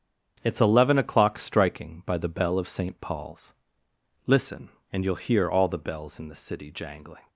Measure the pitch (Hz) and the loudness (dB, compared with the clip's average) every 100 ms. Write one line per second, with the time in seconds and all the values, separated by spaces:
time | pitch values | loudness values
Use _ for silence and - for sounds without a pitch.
0 | _ _ _ _ 120 - 107 113 127 143 | _ _ _ _ -4 4 6 6 6 2
1 | - - 107 - - 110 95 - 80 82 | 4 4 4 0 0 4 2 0 -14 -12
2 | - 87 85 85 87 92 90 - 87 - | -6 -4 -4 -2 0 0 -2 -6 -6 -8
3 | - 78 73 - - _ _ _ _ _ | -10 -8 -8 -14 -20 _ _ _ _ _
4 | _ _ - 131 - - - _ _ 95 | _ _ 2 2 2 -8 -16 _ _ -2
5 | 95 90 - 113 87 92 92 87 78 80 | -2 -2 0 2 4 2 2 0 -6 -8
6 | 76 - 78 76 - 82 73 78 78 76 | -10 -12 -12 -12 -10 -10 -10 -12 -12 -14
7 | 76 - _ | -18 -20 _